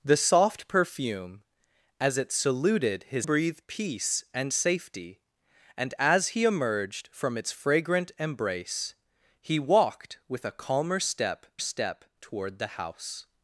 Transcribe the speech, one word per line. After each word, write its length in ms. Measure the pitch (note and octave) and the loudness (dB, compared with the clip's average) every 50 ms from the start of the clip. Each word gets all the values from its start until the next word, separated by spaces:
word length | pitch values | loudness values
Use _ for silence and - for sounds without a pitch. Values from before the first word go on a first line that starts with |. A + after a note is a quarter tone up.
| - | 6
The 140 | C#3+ D3 | 6 4
soft 500 | D3 - - - E3+ G3 A3 - - - | 6 6 6 8 8 6 6 2 -4 -12
perfume, 760 | - - F#3+ F3 - - - C3+ A#2 G#2 F#2+ F#2 F2+ F#2+ G#2 _ _ _ _ _ _ _ _ _ _ _ _ | 0 2 2 2 2 -2 -4 -4 -2 -2 -4 -6 -10 -14 -16 _ _ _ _ _ _ _ _ _ _ _ _
as 180 | C3 C#3 B2+ | 0 2 2
it 140 | C3+ B2+ - | 0 -2 0
saluted 720 | - - - C#3+ C3 B2+ C#3+ G3 A3 G#3 C3 A2 G2 F#2 - | -2 0 2 2 2 4 4 4 4 4 2 0 0 -2 -8
his 240 | - C3+ B2+ | -4 -4 -4
breathe 400 | A2+ D#3 D3+ D3+ D#3+ E3 D#3 - _ | 0 2 2 2 2 0 -4 -6 _
peace 560 | - - - G#3+ F#3 B2 G2 - - - - - _ - | -12 -6 -6 -4 -4 -4 -4 -2 -2 -2 -2 -4 _ -6
and 200 | B2+ C3+ C#3 - | -4 -2 -2 -2
safety; 680 | - - F3 F3 F3 - - - F#2+ F2 E2+ F#2+ _ _ _ _ _ _ _ _ _ _ - - | 0 0 0 0 0 -4 -10 -14 -12 -12 -14 -16 _ _ _ _ _ _ _ _ _ _ -18 -6
and 180 | - B2+ C3 - - | -6 -6 -6 -2 0
as 300 | C3+ D3 E3+ F#3+ F#3 - | 4 4 4 4 2 0
he 160 | - A3+ A3+ | 0 2 2
emerged 640 | A3+ G#3 E3+ C3 A#2 G#2+ G#2 G2 G2 - - - - | 2 2 2 0 0 0 0 -2 -4 -8 -14 -14 -14
from 260 | - - - C3 A#2+ | -8 -4 -4 -2 -2
its 140 | A2+ G#2+ - | -4 -6 -6
fragrant 600 | - - - C#3+ D3 D#3+ D#3+ D#3+ F3 F3+ F3+ F3+ - | -10 -4 0 2 2 2 2 0 -2 -2 -2 -4 -8
embrace, 760 | - D#3 D#3 C#3+ G#2+ A2 G2 F#2 F2+ F2 - - - - - - _ _ _ _ _ _ _ _ _ | -6 -6 -6 -4 -2 -2 -2 -2 -4 -6 -8 -8 -8 -8 -8 -12 _ _ _ _ _ _ _ _ _
he 180 | _ - D#3 D3+ | _ -2 -2 -2
walked 600 | C#3 C3 F#3 A3 F#3 A2 - _ - - - _ _ | 2 4 6 6 6 4 -2 _ -18 -20 -20 _ _
with 180 | _ B2+ B2 - | _ -8 -6 -6
a 60 | G#2+ | -8
calmer 480 | - - - - C3+ C#3 D#3 E3+ F#3 F#3+ | -8 -8 -4 0 0 0 0 0 -2 -2
step 460 | - - - - A#2+ G2 E2 _ - _ _ - | -2 -4 -2 -2 -2 -2 -2 _ -10 _ _ -8
step 460 | - - - - A2+ F#2+ E2 _ - _ _ _ | -8 -6 -4 -4 -4 -4 -4 _ -16 _ _ _
toward 380 | - - - G#2 F#2+ G2 F#2+ G2+ | -16 -10 -6 -6 -6 -6 -6 -6
the 100 | A2+ G2+ | -8 -8
house. 580 | - - F2 E2 - - - - - - - _ _ _ | -6 -8 -8 -8 -8 -10 -12 -12 -12 -12 -16 _ _ _